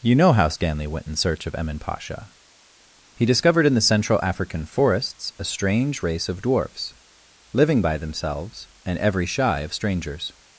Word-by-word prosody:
You 120 0 +4
know 175 +4 +7
how, 95 -9 +5
Stanley 75 -1 -3
went 80 +1 -8
in 80 - -8
search - - 0
of - - -7
Emin 80 -2 -6
Pasha, - - -9 0.9
he - - +5
discovered 165 +6 +5
in 140 - +4
the 115 - +3
Central 110 -1 +4
African 90 -3 -4
forests 80 - 0
a - - -9
strange 120 +8 -1
race 85 0 -2
of 90 0 -6
dwarfs, 130 +4 -2 0.6
living 150 +3 +4
by 80 -2 0
themselves, 80 -1 -7 0.2
and 90 -2 -3
every 95 -4 +1
shy 75 -4 0
of 75 - -7
strangers. 85 -7 -4
95 Hz, 170 wpm, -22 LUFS, 80-120 Hz, 0.9 s, know